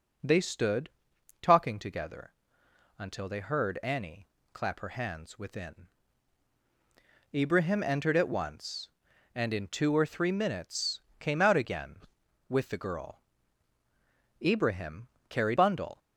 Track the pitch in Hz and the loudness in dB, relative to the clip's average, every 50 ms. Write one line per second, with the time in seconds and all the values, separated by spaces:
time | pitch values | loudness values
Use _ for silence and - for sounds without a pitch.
0 | _ _ _ _ - 131 156 180 180 - - - 117 107 104 123 156 - _ _ | _ _ _ _ 2 4 4 4 4 0 -2 0 0 0 0 0 -4 -8 _ _
1 | _ _ _ _ _ - - _ - - 170 170 - 135 107 104 - 101 - 85 | _ _ _ _ _ -20 -20 _ 6 6 6 6 6 0 -8 -6 -8 -6 -6 -6
2 | 80 80 - - - - _ _ _ _ _ _ _ _ _ _ _ _ _ - | -8 -6 -10 -14 -16 -18 _ _ _ _ _ _ _ _ _ _ _ _ _ -12
3 | 104 95 - - 98 92 101 104 98 104 147 151 117 98 92 - - 123 143 135 | -12 -10 -8 -8 -6 -4 -6 -6 -4 -2 -2 0 0 0 -2 -4 -4 -2 -4 -4
4 | 101 80 80 98 - _ _ _ _ _ _ - 123 101 90 - - 98 - 123 | -4 -8 -12 -16 -20 _ _ _ _ _ _ -6 -4 -4 -4 -6 -10 -10 -6 -6
5 | 120 104 85 78 80 - - - 101 95 - 104 87 80 - - 85 - _ _ | -6 -6 -6 -8 -12 -16 -12 -12 -12 -10 -8 -10 -10 -10 -12 -16 -20 -20 _ _
6 | _ _ _ _ _ _ _ _ _ _ _ _ _ _ _ _ _ _ _ _ | _ _ _ _ _ _ _ _ _ _ _ _ _ _ _ _ _ _ _ _
7 | _ _ _ _ _ _ - 143 143 143 170 180 165 165 208 208 - - 139 143 | _ _ _ _ _ _ 0 0 2 4 4 4 4 4 2 2 2 0 0 0
8 | 143 156 151 165 180 - - 98 82 76 76 - - - - - - _ _ _ | 2 2 4 4 2 2 0 -2 -2 -4 -8 -12 -12 -10 -10 -10 -12 _ _ _
9 | _ _ _ _ _ _ _ 123 117 113 110 104 101 - - - 151 151 147 156 | _ _ _ _ _ _ _ -4 -2 0 0 -2 -4 -6 -2 0 2 2 4 4
10 | 156 151 - - 170 175 190 196 220 190 110 - 85 _ - - - - - - | 2 0 0 -2 0 0 0 0 -2 -2 -2 -4 -8 _ -8 -4 -4 -4 -4 -6
11 | _ _ _ _ - 156 147 156 185 214 202 156 113 - 90 78 71 69 73 - | _ _ _ _ -4 -2 2 4 4 4 4 4 2 0 -4 -6 -6 -10 -14 -20
12 | - _ _ _ _ _ _ _ _ _ 127 135 127 - - 87 - 95 87 76 | -20 _ _ _ _ _ _ _ _ _ 0 0 0 0 -6 -6 -4 -6 -6 -6
13 | 69 - - _ _ _ _ _ _ _ _ _ _ _ _ _ _ _ _ _ | -8 -10 -14 _ _ _ _ _ _ _ _ _ _ _ _ _ _ _ _ _
14 | _ _ _ _ _ _ _ _ - 160 226 220 185 117 95 90 87 76 76 101 | _ _ _ _ _ _ _ _ 2 2 4 4 2 0 0 -2 -8 -8 -10 -12
15 | 117 _ _ _ _ _ - - 113 107 117 170 180 208 190 - 87 - - _ | -16 _ _ _ _ _ 0 2 2 4 6 6 6 6 4 -2 -6 -8 -10 _
16 | _ _ _ | _ _ _